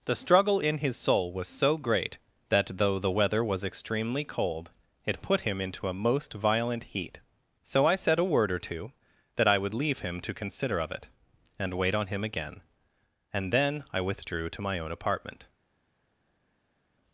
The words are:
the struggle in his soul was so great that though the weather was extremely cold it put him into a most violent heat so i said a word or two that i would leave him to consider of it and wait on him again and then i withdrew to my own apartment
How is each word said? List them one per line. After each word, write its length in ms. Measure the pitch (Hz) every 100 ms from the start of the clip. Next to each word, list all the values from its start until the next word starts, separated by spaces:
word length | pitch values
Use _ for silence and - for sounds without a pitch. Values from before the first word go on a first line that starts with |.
the 100 | -
struggle 440 | 123 - 180 202 202
in 200 | 151 151
his 180 | 139 120
soul 340 | - 113 87
was 160 | 92 90
so 300 | - 139 160
great 400 | 123 104 - - _ _ _
that 220 | 101 98
though 220 | 95 101 95
the 140 | 95
weather 320 | 95 101 107
was 200 | 117 95
extremely 600 | 98 - - 110 113 135
cold 480 | 151 - 98 80 85 _ _ _
it 160 | - 101
put 200 | - 190
him 180 | - 95
into 300 | 95 - 95
a 40 |
most 400 | 92 113 135 -
violent 520 | 104 107 110 120 117
heat 340 | - 101 - - _ _ _ _
so 200 | - 139
i 120 | 147 185
said 200 | - 160
a 60 |
word 260 | 185 139 104
or 100 | 90
two 340 | - 82 107 _ _ _ _ -
that 100 | 107
i 100 | 101
would 160 | 98
leave 280 | 110 151 135
him 200 | 90 87
to 140 | -
consider 440 | - 101 - 131 92
of 120 | 78
it 160 | - - _ _ _ - -
and 160 | 95
wait 220 | 90 92
on 120 | 104 95
him 160 | 101
again 380 | 107 92 73 69 _ _ _ _ _ _ _
and 180 | 101 95
then 340 | 117 143 147 135
i 100 | 95
withdrew 500 | 92 98 - 82 82
to 100 | -
my 160 | 98 92
own 140 | 80
apartment 560 | 85 104 95 - - - _ _ _ _ _ _ _ _ _ _ _ _ _ _ _ _